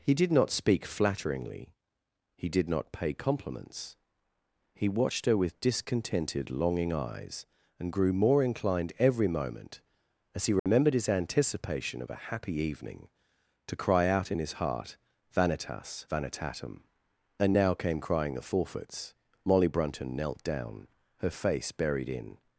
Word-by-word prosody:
He 140 - +4
did 175 +3 +3
not 140 -5 +6
speak - - +3
flatteringly 100 - -2 0.6
he 90 - -5
did 90 0 +2
not 80 -2 -2
pay 75 - -3
compliments 135 - -5 0.8
he 100 - 0
watched 115 +6 0
her 115 -2 +6
with 90 -3 -1
discontented, 110 - -1
longing 85 +6 0
eyes, 75 -6 -6 0.3
and 90 +1 -4
grew 95 +1 +3
more 110 +10 +5
inclined 95 - 0
every 120 -4 +5
moment, 75 -8 -5 0.5
as 95 - -1
he 110 - +4
remembered 120 +9 +5
his 120 - +1
anticipation 95 - 0
of 60 - -10
a - - -10
happy - - -5
evening, 75 -2 -5 0.6
to - - -6
cry 90 -2 +4
out 95 0 +1
in - - 0
his 80 -2 -3
heart - - -4 0.3
vanitas 90 -4 -1
vanitatum. - - -6 0.6
And 100 0 +5
now 95 -2 +6
came 85 -4 -2
crying 75 -2 -1
the - - -7
forfeits. - - -4 0.3
Molly 95 -2 +6
Brunton 75 -5 -3
knelt 75 +1 -4
down, - - -6 0.3
her - - 0
face - - -1
buried 70 -5 -1
in 65 -2 -8
90 Hz, 145 wpm, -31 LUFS, 75-105 Hz, 0.8 s, not